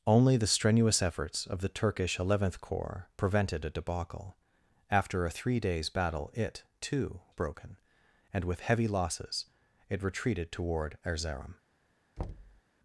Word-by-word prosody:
Only 125 +4 +9
the 110 -4 +3
strenuous 110 +2 +6
efforts 85 -4 -2
of 95 -3 -6
the 95 - -1
Turkish 95 -4 0
Eleventh 95 0 +1
corps 95 -3 -7
prevented 95 -5 +1
a 80 - -3
debacle. 90 +4 -6 0.5
After 95 -3 +2
a 85 - -2
three 125 +7 0
days' 85 -7 -1
battle 80 -6 -2
it, - - -4 0.2
too, - - -3
broken, - - -7 0.6
and 95 -3 -2
with 90 -1 -3
heavy 115 -1 +3
losses 90 -6 -2 0.4
it 100 -1 -3
retreated 95 -2 -2
toward 80 -4 -3
Erzerum. 80 -5 -4
95 Hz, 130 wpm, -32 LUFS, 85-105 Hz, 0.6 s, Only